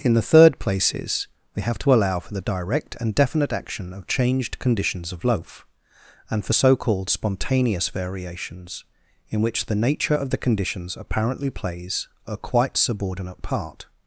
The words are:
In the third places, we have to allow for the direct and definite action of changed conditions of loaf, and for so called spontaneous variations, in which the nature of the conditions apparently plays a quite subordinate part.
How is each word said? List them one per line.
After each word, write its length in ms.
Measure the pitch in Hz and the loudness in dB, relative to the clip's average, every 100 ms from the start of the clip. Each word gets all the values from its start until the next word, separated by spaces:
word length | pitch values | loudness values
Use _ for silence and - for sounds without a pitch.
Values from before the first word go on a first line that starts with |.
In 120 | 123 | 4
the 60 | 117 | 2
third 340 | - 160 160 - | 6 8 8 6
places, 680 | - 95 - - - - - _ _ | -2 0 -2 -2 -6 -6 -8 _ _
we 80 | - | -4
have 160 | 98 117 | -4 0
to 140 | 139 | 4
allow 260 | 123 98 90 | 4 4 0
for 140 | - | -4
the 80 | 101 | -4
direct 540 | 92 92 90 139 - - | -2 -4 -2 -4 -4 -4
and 140 | 113 | 0
definite 400 | 104 139 156 143 | 2 2 2 -2
action 400 | 107 - - 90 | -4 -6 -10 -8
of 140 | 95 - | -10 -4
changed 500 | - 123 131 120 - | 0 2 0 -2 -2
conditions 540 | 127 107 - 90 85 | 0 2 0 -4 -8
of 120 | 85 | -4
loaf, 400 | 123 101 - - - _ _ _ - - - | 0 -2 -4 -20 -20 _ _ _ -20 -20 -4
and 160 | 110 | -4
for 100 | - | 0
so 260 | - 131 135 | 4 4 4
called 320 | - 98 95 | 2 0 -2
spontaneous 800 | - 107 95 - 131 123 90 - | -2 -2 -2 0 2 2 0 -4
variations, 960 | 98 92 95 90 87 - 90 90 - - _ _ _ _ | -4 -6 -6 -8 -10 -10 -12 -12 -14 -16 _ _ _ _
in 140 | 107 | 0
which 240 | 113 - - | 0 0 -2
the 100 | 107 | 2
nature 380 | 117 151 - | 2 0 0
of 180 | 151 135 | 0 0
the 80 | 131 | 0
conditions 580 | - 101 95 95 87 - | 2 2 0 -4 -8 -10
apparently 540 | - 110 113 - 139 | -2 0 0 0 -4
plays 580 | - 92 87 90 - - _ - | -4 -6 -6 -8 -8 -8 _ -10
a 80 | 104 | -8
quite 420 | - 120 131 - | 0 2 2 0
subordinate 640 | - 104 95 92 92 90 | -2 0 -4 -4 -8 -6
part. 460 | - 123 80 - - _ | -4 -4 -4 -12 -20 _